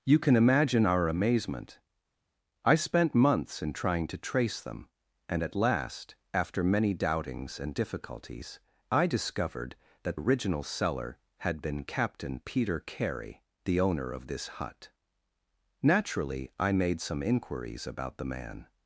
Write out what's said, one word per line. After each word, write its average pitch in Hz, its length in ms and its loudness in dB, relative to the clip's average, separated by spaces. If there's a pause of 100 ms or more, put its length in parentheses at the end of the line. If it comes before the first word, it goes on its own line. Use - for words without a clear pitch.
You 139 140 6
can 143 180 6
imagine 123 520 6
our 90 200 4
amazement. 87 720 -2 (840)
I 120 80 6
spent 170 400 2
months 120 480 4
in 78 100 -2
trying 85 360 0
to - 100 -8
trace 120 440 -2
them, - 280 -12 (400)
and 82 140 0
at 78 120 -6
last, 98 600 -2 (180)
after 90 300 0
many 101 320 4
doubtings 73 640 -4
and 73 160 -6
difficulties, - 840 -8 (320)
I 147 140 2
discovered 82 680 -4 (260)
that - 160 -4
original 90 480 0
seller 64 560 -4 (200)
had 80 220 -2
been 73 240 -4
Captain - 600 -4
Peter 101 340 -2
Carey, 62 640 -6 (220)
the 90 140 2
owner 80 320 0
of 64 160 -10
this 67 300 -8
hut. - 320 -12 (920)
"Naturally, 78 760 0
I 98 140 2
made 90 260 2
some 76 240 -4
inquiries 64 640 -2
about 64 300 -8
the 67 80 -6
man. 58 440 -8 (160)